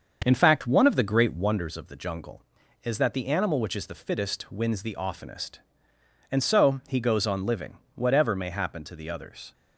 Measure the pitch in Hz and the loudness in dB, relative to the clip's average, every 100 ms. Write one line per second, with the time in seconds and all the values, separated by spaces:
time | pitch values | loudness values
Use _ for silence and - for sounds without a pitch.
0 | _ _ 127 127 165 151 - 151 277 165 | _ _ 2 6 6 4 4 4 6 4
1 | 101 110 117 73 98 107 82 78 73 67 | 2 2 2 2 0 0 -2 -8 -12 -8
2 | 92 82 - - _ _ _ _ 117 110 | -6 -8 -10 -16 _ _ _ _ -6 0
3 | 127 135 110 160 208 143 107 104 - 87 | 0 0 -2 0 0 0 0 -4 -8 -12
4 | - 127 101 - - 104 113 107 107 95 | -4 -2 -2 -6 -10 -4 -2 -2 -4 -6
5 | 95 - 69 50 - - _ _ _ _ | -6 -6 -14 -12 -14 -14 _ _ _ _
6 | _ _ _ 135 - 214 143 135 - 131 | _ _ _ -2 2 4 4 2 -4 -2
7 | 117 110 104 98 98 107 62 - _ - | 2 0 0 -2 -2 -4 -6 -14 _ -4
8 | 123 147 131 95 90 92 90 85 76 80 | 2 2 2 0 -4 -4 -6 -6 -12 -10
9 | 78 82 - - - _ _ | -8 -8 -10 -16 -20 _ _